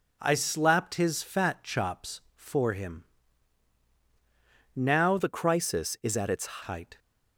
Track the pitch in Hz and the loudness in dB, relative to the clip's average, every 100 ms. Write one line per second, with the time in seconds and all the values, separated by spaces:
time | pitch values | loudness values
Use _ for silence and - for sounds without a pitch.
0 | _ _ - 147 - 160 156 170 - - | _ _ 0 0 0 2 4 4 2 0
1 | 170 151 - 190 180 - - 131 92 87 | 0 0 -4 0 0 -2 -6 -2 -2 -4
2 | - - _ _ - 147 120 98 92 82 | -12 -14 _ _ -4 0 0 -2 -8 -10
3 | - _ _ _ _ _ _ _ _ _ | -16 _ _ _ _ _ _ _ _ _
4 | _ _ _ _ _ _ _ 131 131 151 | _ _ _ _ _ _ _ -2 2 4
5 | 175 196 180 - 170 170 - 85 76 - | 4 2 0 0 2 2 0 -2 -4 -4
6 | 117 110 101 92 - - - 87 85 - | -2 -2 0 -2 -4 -10 -10 -10 -10 -20
7 | _ _ _ | _ _ _